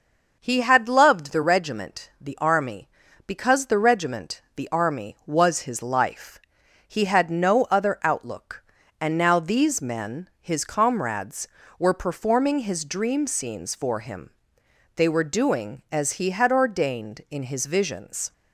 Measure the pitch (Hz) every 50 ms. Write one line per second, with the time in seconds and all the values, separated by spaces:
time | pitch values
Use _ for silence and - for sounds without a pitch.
0 | _ _ _ _ _ _ _ _ _ - 254 254 240 240 254 254 220 226 254 262
1 | 285 311 240 175 147 139 - 160 147 165 175 190 170 151 123 107 - - _ -
2 | - - _ _ 131 139 - - 156 156 165 160 139 123 104 95 - _ _ _
3 | _ _ - _ _ - 196 - - 240 262 277 269 - 220 202 208 240 240 196
4 | 165 131 123 110 85 - - - _ _ _ - 135 - - 165 170 165 147 123
5 | 101 101 - _ _ - 147 160 175 175 165 - - 135 120 - 117 123 131 127
6 | 120 92 - - - - - - _ _ _ _ _ _ _ _ _ _ - 214
7 | 208 185 202 190 175 160 165 170 180 185 208 254 247 - 190 202 196 202 - -
8 | - 160 147 - - 120 107 - _ _ - - _ _ _ _ _ _ _ _
9 | 160 156 160 165 170 175 175 175 165 160 214 254 294 311 - - 143 123 117 113
10 | 107 104 117 151 180 _ _ _ _ - 165 147 - - - 214 220 247 254 208
11 | 135 117 107 101 95 107 - - - _ _ _ - - - _ 170 185 185 -
12 | - 185 160 - - 220 226 247 269 285 285 294 233 202 185 160 156 143 175 185
13 | 220 233 262 285 302 - - - 135 120 110 90 82 - - _ 139 127 113 107
14 | 110 117 104 90 67 - _ _ _ _ _ _ _ _ _ _ _ _ _ -
15 | 165 165 156 165 160 147 147 208 269 294 180 120 104 104 131 - _ _ - 151
16 | 147 - - - 180 185 180 196 247 247 262 262 262 247 196 185 151 135 127 117
17 | 107 107 107 - - _ 143 143 135 123 139 127 135 139 156 196 202 160 107 87
18 | - - - - - - _ _ _ _